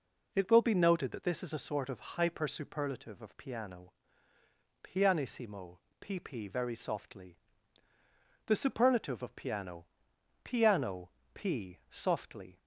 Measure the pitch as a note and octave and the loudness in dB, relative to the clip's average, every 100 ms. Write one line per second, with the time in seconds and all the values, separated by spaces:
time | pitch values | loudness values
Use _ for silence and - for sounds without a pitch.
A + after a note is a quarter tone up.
0 | _ _ _ - F#3+ A#3 A3+ F#3+ E3+ E3+ | _ _ _ -2 8 8 8 6 6 6
1 | B2 - - E3 D#3 D#3 - D3 C3 B2 | 2 -2 -2 -2 -4 -6 -2 -4 -2 -6
2 | - - E3+ - D3+ - G#2+ - C#3+ B2 | -8 0 0 0 -4 -4 -8 -4 -4 -4
3 | - F#2+ A2 - C#3 A#2+ G#2 F2+ F#2 _ | -10 -12 -14 -12 -8 -6 -6 -10 -16 _
4 | _ _ _ _ _ _ _ _ - F#3 | _ _ _ _ _ _ _ _ -6 2
5 | G3 F3 C3+ - A2 G2+ F2 F2+ _ _ | 2 2 -2 -6 -10 -10 -12 -16 _ _
6 | - F#3 - B2+ G2+ B2 B2 A2+ - G#2+ | -8 -8 -6 -8 -6 -4 -4 -4 -4 -6
7 | - G#2 F#2 F2 _ _ _ _ _ _ | -6 -16 -16 -20 _ _ _ _ _ _
8 | _ _ _ _ - G#3+ C4 - B3 B3 | _ _ _ _ 0 0 0 4 4 4
9 | - A#2 B2 - C3+ G#2 F#2 E2+ - _ | -2 -6 -8 -8 -4 -4 -4 -10 -14 _
10 | _ _ _ _ - A#3+ A3 F3+ A#2 F#2 | _ _ _ _ -6 4 4 4 0 -4
11 | F2+ _ _ - G3+ C3+ F#2 F2 _ - | -10 _ _ -6 -2 -2 -4 -14 _ -4
12 | F#3+ E3 - A2+ F#2+ F2+ | 0 0 -2 -14 -14 -16